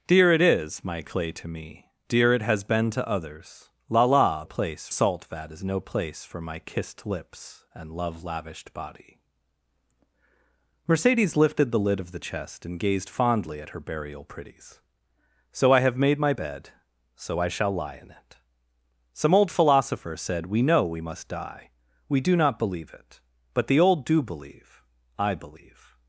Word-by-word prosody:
Dear 180 -1 +8
it 165 - +4
is, 80 - +3
my 85 -3 -6
clay 80 +2 -4
to 85 - -12
me; 80 -1 -13 0.2
dear 120 0 +5
it 125 - +1
has 110 -3 0
been 110 +1 +1
to - - -3
others. 80 -4 -7 0.2
La 115 +1 +5
la, 125 - +4
place - - -6
salt - - 0
vat 80 -1 -11
is 80 - -15
no 95 0 -2
place - - -6
for 85 - -11
my 80 -1 -9
kissed - - -8
lips - - -9
and 80 -1 -14
love 85 0 -7
lavished 80 -2 -9
body." - - -13 1.7
Mercedes 200 +3 +3
lifted 150 -4 +4
the 115 - +1
lid 100 -1 0
of 90 -1 -11
the 85 - -9
chest - - -9
and 85 +1 -8
gazed 95 -1 -1
fondly 115 -10 0
at 75 - -13
her - - -11
burial 75 -2 -9
pretties. - - -17 0.7
"So 130 - +4
I 130 -1 +8
have 130 -1 +2
made 140 +2 +3
my 145 -1 +2
bed. 80 - -6 0.5
So - - -6
I 90 0 +1
shall 100 +3 -1
lie 90 - -6
in - - -22
it. - - -27 0.7
Some 150 - +2
old 200 -2 +5
philosopher 135 - +3
said 85 0 -5
we 110 +5 0
know 160 - +4
we 80 -1 -6
must 80 +1 -10
die; - - -10 0.4
we 140 -2 +2
do 180 +7 +3
not 145 -8 +2
believe 90 -9 -4
it. - - -23 0.3
But - - 0
the 140 +3 +4
old 175 -7 +4
do 160 0 +3
believe. 75 - -14 0.4
I 100 -1 0
believe. 75 -5 -19
100 Hz, 175 wpm, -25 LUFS, 80-135 Hz, 1.7 s, Dear